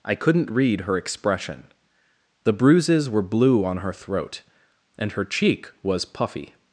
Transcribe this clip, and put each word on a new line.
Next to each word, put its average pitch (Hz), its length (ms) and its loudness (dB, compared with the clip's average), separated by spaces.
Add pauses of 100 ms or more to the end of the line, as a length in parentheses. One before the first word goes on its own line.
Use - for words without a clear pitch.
I 104 120 -2
couldn't 165 340 0
read 113 360 0
her 95 140 -2
expression; 87 680 -4 (800)
the 113 80 2
bruises 151 580 4
were 107 100 2
blue 110 440 2
on 92 140 -4
her 92 140 -6
throat - 500 -8 (540)
and 107 140 -4
her 101 140 -4
cheek - 480 -2 (100)
was 92 220 -2
puffy. - 500 -8 (180)